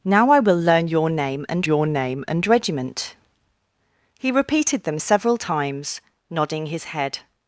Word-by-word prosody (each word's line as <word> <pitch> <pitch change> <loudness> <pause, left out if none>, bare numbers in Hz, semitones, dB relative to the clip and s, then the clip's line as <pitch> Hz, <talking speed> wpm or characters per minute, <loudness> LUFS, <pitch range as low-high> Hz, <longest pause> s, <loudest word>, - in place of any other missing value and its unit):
"Now 210 +7 +5
I 290 - +8
will 190 -9 +4
learn 165 0 +4
your 160 -1 +1
name 145 -3 -3
and 175 0 -1
your 155 -2 +2
name 135 -3 -3
and 170 +5 -1
regiment." 190 - 0 1.0
He 260 0 -1
repeated 275 +1 +1
them 155 -1 -3
several 210 +8 +2
times, 145 -7 -4 0.3
nodding 155 -1 -3
his 165 +1 -7
head. 140 -4 -5
165 Hz, 150 wpm, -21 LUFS, 150-210 Hz, 1.0 s, I